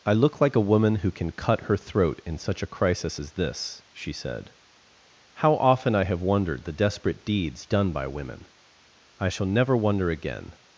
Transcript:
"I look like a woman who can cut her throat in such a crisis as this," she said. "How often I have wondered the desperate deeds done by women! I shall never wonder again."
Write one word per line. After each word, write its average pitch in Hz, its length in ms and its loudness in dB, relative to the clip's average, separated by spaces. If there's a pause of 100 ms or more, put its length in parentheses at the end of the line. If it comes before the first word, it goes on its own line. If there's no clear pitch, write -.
"I 104 80 4
look 123 280 2
like 143 160 4
a 117 40 6
woman 107 360 4
who 92 160 0
can 82 200 -6
cut - 300 -2
her 104 140 2
throat 90 500 0
in 80 120 -6
such - 240 -6
a 98 40 -4
crisis - 540 -2
as 73 140 -10
this," - 500 -6 (100)
she - 200 -10
said. 58 400 -10 (800)
"How 156 200 2
often 127 400 2
I 95 100 2
have 87 180 -2
wondered 90 420 0
the 82 80 -8
desperate 101 520 -2
deeds 87 420 -4
done 101 240 2
by 69 160 -4
women! 69 400 -10 (720)
I 95 100 -2
shall 95 180 -2
never 123 300 2
wonder 104 320 2
again." 65 460 -6 (220)